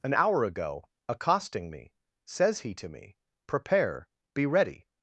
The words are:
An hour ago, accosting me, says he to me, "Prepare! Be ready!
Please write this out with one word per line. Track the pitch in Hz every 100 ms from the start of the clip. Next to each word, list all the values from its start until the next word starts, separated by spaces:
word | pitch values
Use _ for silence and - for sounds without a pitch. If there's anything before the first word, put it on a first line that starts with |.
An | 135
hour | 131 196 180
ago, | 107 87 78 71 _ _ -
accosting | 117 - 190 - 104 85
me, | 76 - _ _ _
says | - - 170 107
he | 117
to | 92 87
me, | 76 98 _ _ _ -
"Prepare! | 107 - 196 117 71 - _ _
Be | - 143
ready! | 175 131 - _ _